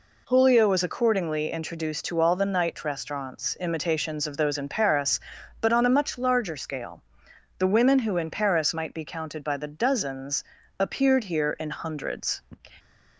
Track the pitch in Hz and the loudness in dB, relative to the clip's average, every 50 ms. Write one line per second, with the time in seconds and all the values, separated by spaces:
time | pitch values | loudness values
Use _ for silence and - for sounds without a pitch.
0 | _ _ _ _ _ _ 247 254 262 262 254 233 220 202 190 175 180 170 - - | _ _ _ _ _ _ 4 6 8 8 8 8 6 6 4 2 0 -4 -2 2
1 | 240 226 214 196 175 160 156 151 151 151 - 165 160 - 170 156 160 156 151 - | 2 2 2 2 0 0 -2 -2 -2 -2 -4 -4 -6 -6 -6 -4 -4 -4 -4 -6
2 | - - 175 165 160 165 180 185 196 202 190 180 170 170 - - - 151 143 - | -6 -2 0 2 4 4 4 2 0 0 2 0 0 -2 -4 -4 -6 -6 -4 -4
3 | - - 147 143 135 131 - - - - - - 180 170 170 156 - 170 160 156 | -6 -6 -6 -6 -6 -8 -10 -8 -8 -8 -6 -4 -2 -2 -2 -2 0 -2 -2 0
4 | - 160 156 151 147 151 143 139 151 147 139 147 139 143 - - 220 196 156 143 | -2 -4 -4 -4 -6 -6 -2 0 0 0 0 -2 -6 -6 -2 0 2 2 2 2
5 | 143 - - - - - - - - - - - - 226 233 240 240 247 254 277 | 0 -2 -4 -4 -6 -14 -18 -18 -18 -20 -8 -2 0 2 2 4 4 4 4 2
6 | 285 - - 247 247 254 254 247 220 180 156 139 - - 139 131 120 85 85 - | 2 0 -6 -4 -2 0 0 0 0 -4 -8 -8 -8 -8 -8 -8 -8 -10 -12 -16
7 | _ _ _ _ _ - - - _ _ _ _ 185 190 196 226 240 262 277 269 | _ _ _ _ _ -20 -20 -20 _ _ _ _ 2 4 4 6 6 6 4 4
8 | 226 220 185 175 160 160 - - 214 202 180 165 151 - - 160 160 - - 165 | 2 0 0 0 -2 -4 -4 -2 0 2 2 2 0 0 -4 -4 -6 -6 -8 -10
9 | 156 - - 165 160 156 - 160 135 151 143 139 147 147 147 - 226 262 277 220 | -10 -8 -8 -8 -8 -8 -8 -8 -4 -4 -4 -4 -4 -8 -4 0 0 2 2 0
10 | 143 139 135 135 135 143 139 - - - - _ _ _ _ _ 196 - - - | -2 -4 -6 -6 -6 -6 -6 -8 -8 -10 -20 _ _ _ _ _ -4 -4 0 2
11 | 269 269 262 262 220 185 170 156 147 151 - - 160 156 147 - - 160 156 147 | 4 4 4 2 2 0 -2 0 0 0 -2 -4 -6 -8 -8 -6 -6 -6 -6 -4
12 | - 67 62 - - - - - _ _ - _ - - - - _ _ _ _ | -4 -6 -6 -4 -6 -6 -6 -6 _ _ -20 _ -20 -20 -20 -20 _ _ _ _
13 | _ _ _ | _ _ _